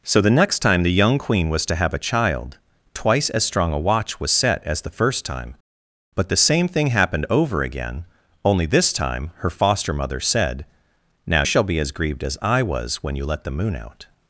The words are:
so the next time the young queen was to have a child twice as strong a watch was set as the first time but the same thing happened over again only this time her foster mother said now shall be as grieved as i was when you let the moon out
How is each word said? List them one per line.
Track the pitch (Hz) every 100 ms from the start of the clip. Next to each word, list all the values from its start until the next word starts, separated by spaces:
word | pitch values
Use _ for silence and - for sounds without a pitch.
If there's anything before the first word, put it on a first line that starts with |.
so | - 110
the | 104
next | 127 196 -
time | 117 90
the | 87
young | 90 104 139
queen | - 104 80
was | 80 -
to |
have | 82 82
a | 71
child | - 117 113 65 62 - _ _ _
twice | - 110 127 -
as | 110
strong | - 101 85
a | 73
watch | 85 110 104 -
was | 71
set | - 127 87
as | 80 76
the | -
first | - 120 127
time | - 65 60 64 _ _ _ _ _
but | - 92
the | 95
same | - 160 180
thing | 165 147
happened | 113 92 80 73
over | 120 160 87
again | 65 65 60 65 85 _ _ _
only | 98 95 80
this | 147 180
time | - 67 62 78 -
her | 87
foster | - 101 101 -
mother | 73 67 65
said | - 117 76 64 - _ _ _ _ _ -
now | 80
shall | 71 135
be | 98 80
as | 73
grieved | - 78 71
as | 71 69
i | 104 123
was | 113 65 60 -
when | 73 69
you | 69
let | 73
the | -
moon | 69 107 71
out | 55 - - _